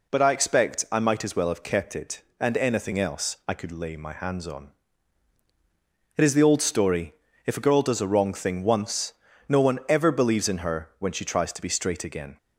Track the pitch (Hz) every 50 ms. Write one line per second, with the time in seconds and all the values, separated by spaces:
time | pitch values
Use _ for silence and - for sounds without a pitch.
0 | _ _ - 135 139 139 135 - - - - 131 110 - - - - _ 110 110
1 | 110 113 110 107 - 107 - 98 87 85 85 - - - - 101 - - - 80
2 | 73 - - - _ _ _ _ 127 120 117 110 131 131 113 104 - - 95 95
3 | 98 82 71 - - - - _ _ - 90 - - 82 85 82 85 80 80 76
4 | 76 78 78 - 90 92 92 92 82 85 73 69 71 71 _ _ _ _ _ _
5 | _ _ _ _ _ _ _ _ _ _ _ _ _ _ _ _ _ _ _ _
6 | _ _ _ - 151 147 131 147 151 151 151 139 - - - 117 101 95 90 85
7 | 85 82 _ _ _ _ _ _ _ - - 123 113 143 143 143 135 135 120 104
8 | 104 95 101 104 98 98 90 - - 98 90 90 92 107 117 104 104 - - -
9 | - - _ _ _ _ _ _ _ - 143 139 135 135 127 127 - - 151 151
10 | 156 165 147 143 127 117 113 107 - 107 95 87 85 85 82 80 78 _ _ _
11 | 98 92 85 - 92 - - 92 85 - - - - 87 - - - 95 87 -
12 | - 85 - 82 71 69 69 _ _ _ _